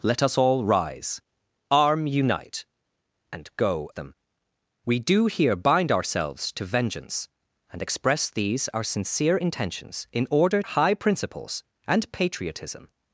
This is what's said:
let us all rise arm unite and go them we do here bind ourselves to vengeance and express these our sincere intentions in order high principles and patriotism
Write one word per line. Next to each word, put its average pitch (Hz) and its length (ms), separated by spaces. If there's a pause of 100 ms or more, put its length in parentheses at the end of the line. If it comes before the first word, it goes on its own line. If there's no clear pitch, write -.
let 120 200
us 135 120
all 131 300
rise 87 560 (480)
arm 151 380
unite 135 580 (680)
and 80 240
go 87 380
them 71 220 (720)
we 120 120
do 202 300
here 135 280
bind 147 360
ourselves 82 640
to 101 120
vengeance 104 640 (440)
and 87 80
express - 520
these 107 380
our 113 120
sincere 151 560
intentions - 760
in 120 180
order 180 300
high 175 320
principles - 680 (240)
and 185 240
patriotism - 760 (240)